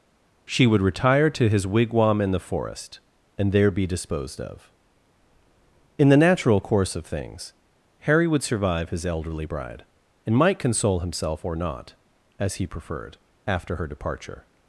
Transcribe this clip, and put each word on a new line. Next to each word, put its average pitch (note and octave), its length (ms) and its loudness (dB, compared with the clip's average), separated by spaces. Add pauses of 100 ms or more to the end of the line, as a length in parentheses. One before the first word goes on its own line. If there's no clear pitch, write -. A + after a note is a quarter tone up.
(500)
She - 160 4
would G#2+ 140 4
retire C3 480 2
to B2+ 220 2
his G2+ 160 2
wigwam A2 560 2
in G2 80 0
the F#2 160 -2
forest, A1+ 540 -8 (360)
and G2+ 160 0
there G2+ 180 6
be F#2+ 160 -2
disposed E2 540 -6
of. - 320 -14 (1300)
In C#3+ 100 6
the C#3 80 8
natural D3+ 420 4
course F#2+ 380 0
of D#2+ 80 -8
things, B1 480 -10 (460)
Harry D#3+ 280 0
would D#3 160 0
survive F#2 460 -2
his E2+ 160 -6
elderly D#2+ 400 -4
bride, C2+ 420 -10 (400)
and A2 120 0
might F#3 240 2
console G#2 400 0
himself E2 440 -6
or E2+ 120 -4
not, D#2+ 380 -8 (440)
as G2 160 -4
he F#2 120 -4
preferred, C#2+ 500 -12 (320)
after F#2 280 -4
her E2+ 120 -6
departure. - 600 -10 (220)